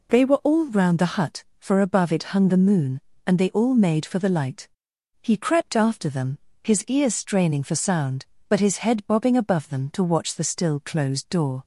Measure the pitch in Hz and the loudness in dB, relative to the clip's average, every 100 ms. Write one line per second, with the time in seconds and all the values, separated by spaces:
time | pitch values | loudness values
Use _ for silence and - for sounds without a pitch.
0 | _ 240 262 277 294 320 302 208 180 170 | _ 2 4 2 2 0 0 2 2 2
1 | 175 - 151 - - _ - 196 196 196 | 0 -2 -4 -6 -20 _ -2 0 2 0
2 | 165 160 - 196 190 185 190 202 135 131 | 0 -2 -2 0 2 4 4 2 0 -6
3 | _ - - 180 185 202 247 254 190 156 | _ -8 0 0 2 0 2 2 2 0
4 | - 190 190 175 131 - - _ _ _ | -2 -2 0 -2 -4 -8 -20 _ _ _
5 | _ _ - 214 - 339 - 226 220 - | _ _ -2 -2 2 -2 0 0 0 0
6 | 156 135 131 143 - _ - 214 - 269 | -6 -4 -4 -6 -14 _ 0 0 2 0
7 | 277 - - 202 175 147 139 160 - 170 | 0 -2 -2 0 2 0 -2 -4 -2 -2
8 | 135 131 - - _ 202 202 - 208 226 | -2 -6 -10 -20 _ 0 0 0 -2 -2
9 | - 220 254 247 214 170 - 131 135 - | 0 0 2 0 0 -2 -2 -6 -4 -2
10 | 175 165 - - 160 - 170 147 - 160 | 0 0 -2 -6 -6 -2 -2 -2 -4 -2
11 | 135 135 - 180 143 131 | -2 -4 -4 -2 -2 -4